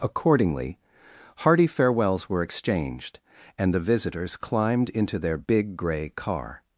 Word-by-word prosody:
Accordingly, 90 - +1 0.6
hearty 170 +2 +6
farewells 120 - +2
were 90 -3 -1
exchanged, 65 -6 -4 0.4
and 95 -2 +1
the 95 - +2
visitors 90 -3 -1
climbed 120 +2 0
into 110 -3 -2
their 80 -1 -2
big 105 +4 0
gray 80 -3 -4
car. - - -7
95 Hz, 125 wpm, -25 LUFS, 85-120 Hz, 0.6 s, hearty